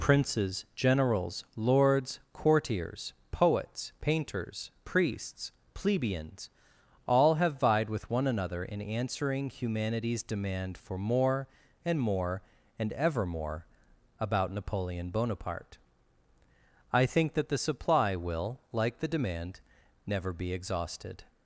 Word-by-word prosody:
Princes, 110 -9 +3
generals, 120 -9 +3
lords, 135 +3 +4
courtiers, 145 - +1 0.2
poets, - - +2
painters, 155 -1 -2
priests, - - -1 0.2
plebeians 105 - -2 0.6
all 140 +6 +7
have 160 -4 +2
vied 110 -4 +4
with 110 -1 -5
one 125 +3 +1
another 90 -8 -1
in 105 0 -7
answering 130 +5 -2
humanity's 115 -2 -2
demand 95 -3 -4
for 95 - -9
more 130 +6 +2 0.4
and 170 -2 +1
more 95 -5 0 0.4
and 110 -2 -1
ever 140 - +1
more 80 -1 -6 0.5
about 100 -4 +1
Napoleon 90 -3 -4
Bonaparte. 110 -3 -3 1.1
I 125 +1 +6
think 160 +3 +2
that 155 -1 0
the 145 -2 +1
supply 150 - +3
will, 85 +7 -4
like 115 +1 0
the 160 +1 -2
demand, 90 - -3 0.5
never 95 -2 -2
be 90 +1 -5
exhausted. 90 -2 -5
110 Hz, 110 wpm, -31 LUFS, 95-135 Hz, 1.1 s, all